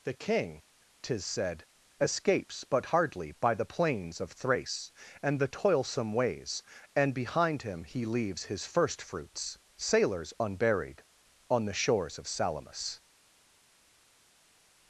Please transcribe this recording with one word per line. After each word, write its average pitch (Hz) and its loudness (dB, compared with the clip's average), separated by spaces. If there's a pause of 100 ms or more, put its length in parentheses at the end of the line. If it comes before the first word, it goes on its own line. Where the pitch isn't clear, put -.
The 131 -4
king, 107 -2 (400)
'tis 110 -2
said, 90 -4 (360)
escapes, - 2
but 127 2
hardly, 104 0
by 117 2
the 107 0
plains 107 -2
of - -6
Thrace - -4 (280)
and 143 0
the 135 4
toilsome 131 2
ways, 90 -2 (320)
and 139 4
behind 151 0
him 87 -6
he 117 -4
leaves 110 -2
his 101 -6
first - 0
fruits - -10 (180)
sailors 107 2
unburied 98 2 (460)
on 117 4
the 98 -4
shores 95 2
of 82 -12
Salamis. - -4 (1900)